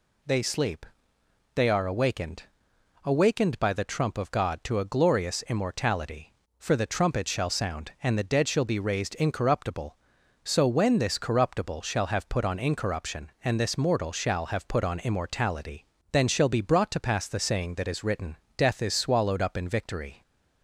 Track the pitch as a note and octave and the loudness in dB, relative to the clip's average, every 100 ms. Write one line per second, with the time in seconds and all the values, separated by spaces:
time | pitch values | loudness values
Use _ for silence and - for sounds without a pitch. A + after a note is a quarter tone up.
0 | _ _ - C3 A#2 - C3 D#2 - _ | _ _ -2 0 0 -2 -2 -4 -14 _
1 | _ _ _ _ _ - A#2+ G#2 F#2 G2 | _ _ _ _ _ 0 4 4 2 0
2 | C3 - E2 F2 - _ _ _ _ _ | 0 0 -8 -8 -18 _ _ _ _ _
3 | C#3+ C#3 G3+ - G3+ A#2+ G#2 G2 G2+ - | 0 4 4 4 0 2 0 0 -4 -2
4 | A#2+ G#2+ F#2+ A2 F#2 E2 - A2 G2 B2+ | -2 -2 -4 0 0 -2 -2 -2 0 2
5 | F3 A#2+ F2 - - A2 F#2 - A#2+ F#2 | 4 2 0 -6 -4 -4 -4 -2 -2 -2
6 | D2+ D2+ - _ _ _ - C#3 G#2+ - | -4 -12 -18 _ _ _ 0 0 0 0
7 | F3 - F#2+ - F2+ - F#2+ D#2 D#2 - | 0 0 -2 -2 -2 -2 -2 -4 -12 -4
8 | C3 G#2+ G2+ C3+ D3+ D#3 A#2 G#2+ G2+ G2 | 0 0 2 0 2 0 0 -2 0 -2
9 | G2 - D#3 - B2 C#3+ - E2+ D2 _ | -4 0 -2 2 0 0 -2 -8 -10 _
10 | _ _ _ _ - - C3+ B2 A3 A3+ | _ _ _ _ 0 4 4 4 4 4
11 | G#2 - - A#2+ B2+ - - D#2 - A#2+ | 2 -2 0 2 2 0 -6 -6 -4 -2
12 | A#2 G#2 - B2+ G2+ F#2 C3 D3 G2+ D#2+ | 0 -2 0 0 0 -2 -2 -2 -2 -4
13 | - E2 D2+ _ B2+ A2+ A#2 - D#3 D#3+ | -6 -10 -12 _ -2 0 0 0 0 0
14 | E2 - A#2+ F2+ E2 G2 - B2 F#2+ F2 | -2 -2 -2 -2 -2 -4 0 0 0 -2
15 | B2 G2+ E2+ - A2+ D#2+ D2+ D2 _ _ | -2 -2 -2 -2 -2 -2 -8 -14 _ _
16 | _ C#3+ B2+ - C#3 A#2+ G2+ E3 G#3 - | _ 2 2 4 4 2 4 2 2 -2
17 | B2+ G#2 - G#2 - G#2 E2+ F2 F#2 E2+ | 0 -2 -2 -4 -2 -2 -2 -4 -4 -2
18 | G#2+ G#2 E2+ D2+ _ - C3+ - G#2+ - | -2 -2 -6 -10 _ 0 0 2 -2 -2
19 | - A#2+ G#2 G2 F#2+ - F2 A2 - E2+ | 2 2 2 0 -2 -2 -2 -4 -4 -8
20 | C#2+ - _ _ _ _ | -8 -14 _ _ _ _